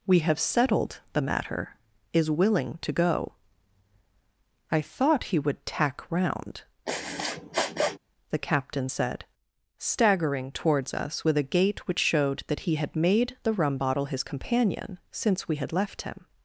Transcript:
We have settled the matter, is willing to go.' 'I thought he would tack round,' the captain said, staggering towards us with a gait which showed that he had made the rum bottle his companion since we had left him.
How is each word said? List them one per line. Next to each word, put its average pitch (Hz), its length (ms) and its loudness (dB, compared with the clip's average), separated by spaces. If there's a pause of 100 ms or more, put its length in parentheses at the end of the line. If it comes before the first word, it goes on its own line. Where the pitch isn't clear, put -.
We 185 120 8
have 156 200 2
settled - 600 0 (140)
the 147 80 2
matter, - 560 -4 (340)
is 156 200 2
willing 165 500 2
to - 100 -4
go.' 170 420 0 (1400)
'I 160 100 2
thought 269 440 0
he - 120 0
would 143 260 -2
tack - 480 -4
round,' - 520 -4 (1700)
the 156 80 0
captain 135 520 -2
said, 131 360 -4 (540)
staggering 151 760 0
towards 143 400 2
us - 340 -4
with 151 140 4
a 139 80 2
gait 190 400 2
which - 140 -2
showed 139 480 0
that 147 120 -2
he 160 160 0
had 147 200 -4
made 208 480 2
the 220 80 2
rum 147 260 0
bottle 135 300 0
his 135 160 -4
companion - 760 -2 (120)
since - 360 0
we 156 100 0
had 135 160 -4
left 196 300 -4
him. - 220 -12 (200)